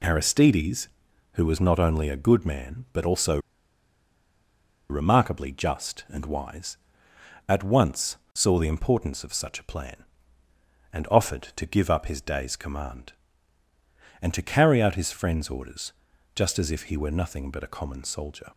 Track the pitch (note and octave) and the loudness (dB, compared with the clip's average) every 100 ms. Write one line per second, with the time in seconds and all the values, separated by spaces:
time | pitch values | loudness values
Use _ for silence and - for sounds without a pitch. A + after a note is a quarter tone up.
0 | F2+ D#2+ - - D3 F#2+ D#2 A#2+ - _ | 2 2 2 6 6 6 0 -4 -10 _
1 | _ _ _ - E2 D#2+ F#2 E2+ E2+ D#2 | _ _ _ 0 0 4 4 4 4 2
2 | D2+ C#2 F2 A#2+ E2 C#2 B1+ G2+ B2+ - | -2 0 4 4 4 -6 -10 -14 -8 -4
3 | F2 F#2 - D2+ - _ _ _ _ _ | -2 0 0 -2 -4 _ _ _ _ _
4 | _ _ _ _ _ _ _ _ _ C#2+ | _ _ _ _ _ _ _ _ _ -2
5 | D#2+ B2 A2+ D2+ C#2 C2+ E2+ C2+ - - | 4 4 4 -4 -8 -4 -4 -2 -8 -14
6 | - D2 D2+ C#2+ - D2+ F#2 - _ _ | -12 -10 -6 -6 -8 -12 -14 -16 _ _
7 | _ _ - - - G2 G2 B2+ E2+ - | _ _ -20 -16 0 0 4 4 4 0
8 | - - _ - G#2 F2+ D#2+ D#2 - A#2+ | -6 -8 _ 0 2 4 2 0 2 0
9 | D2+ C2+ C#2 - - - - D#2+ B1+ - | 0 -8 -8 -8 -8 -12 -12 -12 -12 -16
10 | - _ _ _ _ _ _ _ _ E2 | -20 _ _ _ _ _ _ _ _ -8
11 | - A2+ - C#2 - - - G2+ F2 D#2 | 4 4 4 -8 -10 -12 0 2 4 2
12 | - C#2 - C#2+ B1+ - D2+ C#2+ C#2 B1 | 0 -8 -4 -6 -6 -10 -8 -8 -8 -12
13 | - _ _ _ _ _ _ _ _ _ | -18 _ _ _ _ _ _ _ _ _
14 | - - F2 E2+ - C#3 D#3 B2+ G#2 F#2 | -20 -6 -6 -4 -2 4 6 6 4 2
15 | E2+ - F2+ D#2+ D#2 C2 B1+ - - _ | -6 -2 -2 -2 -4 -8 -10 -12 -14 _
16 | _ _ _ - F#2+ - D#2 D#2 - D2+ | _ _ _ -2 -2 0 -2 -4 -4 -4
17 | D2 E2 E2+ D2 C#2 C#2+ C#2 - D2+ C2 | -2 -2 -4 -6 -8 -10 -12 -10 -10 -8
18 | C2 - D2 - - | -10 -8 -10 -12 -20